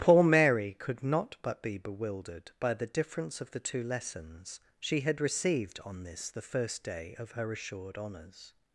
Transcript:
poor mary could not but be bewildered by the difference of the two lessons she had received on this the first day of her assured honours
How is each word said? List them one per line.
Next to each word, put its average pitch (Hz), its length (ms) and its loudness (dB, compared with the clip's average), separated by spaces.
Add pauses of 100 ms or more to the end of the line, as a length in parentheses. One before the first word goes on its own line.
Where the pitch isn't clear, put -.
poor 175 220 10
mary 139 560 6
could 127 240 -6
not 156 400 0
but 117 200 -6
be 104 140 -4
bewildered 98 800 -8
by 123 140 0
the 113 140 -4
difference 160 560 -4
of 123 80 -10
the 123 100 -8
two 123 240 -6
lessons 92 760 -10 (180)
she 156 200 0
had 143 200 0
received 143 640 0
on 92 200 -10
this 87 260 -12
the 110 140 -10
first - 420 -4
day 85 340 -8
of 113 140 -10
her 113 180 -4
assured 95 460 -8
honours 95 560 -12 (220)